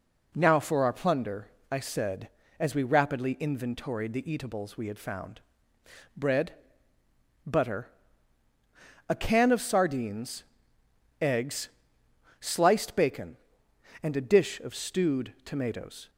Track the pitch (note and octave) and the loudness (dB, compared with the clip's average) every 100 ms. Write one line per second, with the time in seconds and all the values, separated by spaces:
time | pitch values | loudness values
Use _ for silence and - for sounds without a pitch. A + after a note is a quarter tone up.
0 | _ _ _ C#3+ E3 D#3 - D3 B2+ - | _ _ _ 2 4 4 2 2 2 2
1 | F3+ C#3+ G#2+ G2+ - _ _ C3+ - - | 0 0 -2 -8 -12 _ _ -8 -6 -4
2 | G#2 F#2+ A2 _ _ _ D#3+ D3 B2+ D3 | -4 -4 -12 _ _ _ -2 0 4 4
3 | C#3+ C3+ C3 B2+ D3+ C3+ A#2+ A#2+ D3 A2+ | 4 -2 -4 -2 -4 -2 -4 -6 -6 -4
4 | A2+ A#2+ E3 D3+ B2 G#2+ G#2 - G#2+ G#2 | -4 -6 -6 -8 -6 -8 -10 -8 -8 -6
5 | - F#2+ F#2+ A2+ _ _ _ _ - - | -8 -8 -10 -16 _ _ _ _ -20 -20
6 | - - C#3 C3 E3+ - _ _ _ _ | -20 -4 0 0 0 -8 _ _ _ _
7 | _ _ _ _ - D#3 B2 G#2 B2+ _ | _ _ _ _ -2 0 0 -4 -10 _
8 | _ _ _ _ _ _ _ _ - - | _ _ _ _ _ _ _ _ -20 -20
9 | - D#3+ - A3 B3 B3 - G3 F3+ C3+ | -8 -4 2 4 6 4 2 2 4 0
10 | A2+ G#2 B2+ - - _ _ _ _ _ | -4 -6 -8 -12 -16 _ _ _ _ _
11 | _ _ D3+ A#2+ C3+ - - _ _ _ | _ _ 0 0 -2 -8 -10 _ _ _
12 | _ _ _ _ - - E3+ G#3 - - | _ _ _ _ -8 4 6 6 0 2
13 | D3 - F2 - _ _ _ _ _ - | 2 0 -12 -14 _ _ _ _ _ -8
14 | D#3+ C#3 C3 G3 D#3 - B2+ - - F#3+ | -4 -4 6 6 6 -6 -10 -10 -6 0
15 | F3 C3+ B2 - - C#3+ B2 F#2+ F#2+ - | 0 0 -4 -12 -8 -4 -4 -4 -10 -16
16 | - | -20